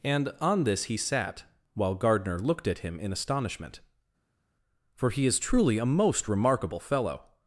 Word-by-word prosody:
And 140 +1 +1
on 185 +2 +2
this 100 -7 +1
he 115 - -4
sat, - - -2 0.3
while 95 -3 -1
Gardner 95 -4 +1
looked 165 - -1
at - - -1
him 85 -2 -8
in 105 -2 -6
astonishment, 120 +4 -4 1.2
for 125 - 0
he 135 +4 0
is 125 - +4
truly 225 - +3
a 120 - -1
most 165 - +2
remarkable 105 -3 +1
fellow. - - -3
115 Hz, 160 wpm, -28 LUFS, 100-140 Hz, 1.2 s, is